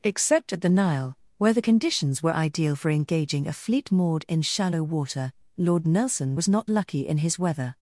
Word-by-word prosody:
Except 260 - +2
at 190 - -5
the 180 - +2
Nile, 155 -9 +1 0.2
where 215 +2 +4
the 240 - +2
conditions 225 - +2
were 165 - +3
ideal 155 -2 -1
for 155 +3 -2
engaging 150 -1 -1
a - - -4
fleet 235 - -3
moored 170 -4 +1
in 165 -2 0
shallow 170 +2 0
water, 140 -4 -4 0.2
Lord 175 -1 +1
Nelson 165 - +1
was 170 +4 0
not 215 +2 +1
lucky 185 -10 -1
in 155 -1 -1
his 165 +3 0
weather. 140 -8 -3
165 Hz, 190 wpm, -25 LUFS, 150-195 Hz, 0.2 s, where